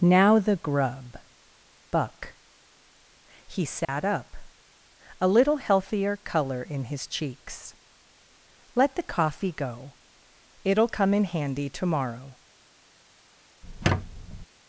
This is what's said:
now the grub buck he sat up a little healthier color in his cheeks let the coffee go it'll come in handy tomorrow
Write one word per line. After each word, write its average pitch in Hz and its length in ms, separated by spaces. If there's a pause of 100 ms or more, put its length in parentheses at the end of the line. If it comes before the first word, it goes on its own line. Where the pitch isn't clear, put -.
now 190 360
the 208 160
grub 131 600 (760)
buck - 420 (1120)
he - 200
sat 147 380
up 185 320 (880)
a 185 60
little 269 300
healthier 202 600
color 135 460
in 139 220
his 135 200
cheeks - 720 (1000)
let 262 220
the 349 80
coffee 170 480
go 131 420 (720)
it'll 214 260
come 196 240
in 202 120
handy 143 440
tomorrow 135 720 (2250)